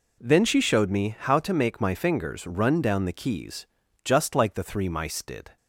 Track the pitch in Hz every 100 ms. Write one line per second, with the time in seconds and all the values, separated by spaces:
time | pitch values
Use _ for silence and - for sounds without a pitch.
0 | _ _ 117 156 226 175 - 113 101 101
1 | 101 113 - 147 - 165 117 - 98 92
2 | 175 143 80 58 - 90 113 165 123 98
3 | 92 - 139 90 53 - - _ _ _
4 | - 131 - - 110 - - 104 95 80
5 | 80 - - 57 - _